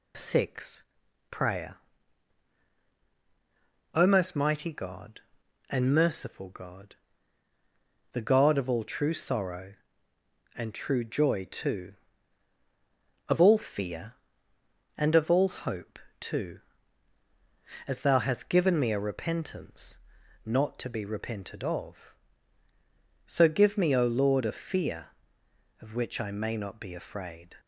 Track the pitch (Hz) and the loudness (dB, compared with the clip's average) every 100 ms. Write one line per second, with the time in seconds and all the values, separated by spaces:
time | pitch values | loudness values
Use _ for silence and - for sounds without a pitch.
0 | _ - - 147 98 - - - _ _ | _ -10 0 0 0 -8 -14 -14 _ _
1 | _ _ _ - 127 95 82 - _ _ | _ _ _ -2 -2 -2 -6 -14 _ _
2 | _ _ _ _ _ _ _ _ _ _ | _ _ _ _ _ _ _ _ _ _
3 | _ _ _ _ _ _ _ _ _ 156 | _ _ _ _ _ _ _ _ _ 4
4 | 185 196 175 143 147 151 170 147 92 92 | 6 6 4 0 0 0 -4 -6 -8 -8
5 | 95 - _ _ _ _ _ 131 127 147 | -14 -20 _ _ _ _ _ 0 4 4
6 | 165 - - - 95 - 90 92 101 - | 2 0 -8 -10 -14 -12 -14 -14 -18 -20
7 | _ _ _ _ _ _ _ _ _ _ | _ _ _ _ _ _ _ _ _ _
8 | _ 120 113 131 147 143 127 120 107 - | _ -8 2 4 6 4 0 -2 -2 -4
9 | 151 160 - 117 92 87 95 98 _ _ | -2 -2 -2 -2 -2 -8 -12 -20 _ _
10 | _ _ _ _ _ - 113 - - 131 | _ _ _ _ _ -8 -8 -6 -2 -2
11 | 113 - 147 101 92 - 151 101 90 - | 0 0 2 2 -4 -6 -4 -4 -8 -18
12 | _ _ _ _ _ _ _ _ _ _ | _ _ _ _ _ _ _ _ _ _
13 | _ _ - 139 185 214 - - 92 82 | _ _ -2 6 6 6 0 -6 -6 -6
14 | 104 _ _ _ _ _ _ _ _ - | -10 _ _ _ _ _ _ _ _ -2
15 | 151 160 147 180 190 - 135 92 - - | 4 4 4 4 4 -2 -6 -6 -10 -20
16 | - _ - 143 90 90 _ _ _ _ | -20 _ -6 -4 -4 -10 _ _ _ _
17 | _ _ _ _ _ _ - - - 135 | _ _ _ _ _ _ -20 -14 -8 -2
18 | 143 131 135 123 - 180 180 170 120 104 | 2 2 2 -4 2 2 4 2 2 0
19 | 104 101 - 165 151 - 87 - - - | -2 -4 -4 -4 -4 -10 -14 -16 -16 -16
20 | - - - - 110 123 143 - 123 113 | -20 -20 -20 -14 0 2 2 -2 -6 -4
21 | 101 107 - 104 92 92 139 151 85 - | -4 -4 -4 -6 -8 -6 -4 -4 -6 -16
22 | - _ _ _ _ _ _ _ _ _ | -20 _ _ _ _ _ _ _ _ _
23 | _ _ - - 165 151 202 208 165 131 | _ _ -12 4 4 6 4 4 2 4
24 | 123 120 139 135 113 - - 190 147 82 | 2 2 2 2 0 -6 -4 -2 -2 -4
25 | - _ _ _ _ _ _ _ 110 110 | -12 _ _ _ _ _ _ _ -8 -4
26 | 117 - 104 101 110 113 101 - 101 87 | -4 -4 -4 -2 -2 -2 -6 -8 -12 -12
27 | - 101 90 82 87 - | -10 -8 -8 -12 -18 -20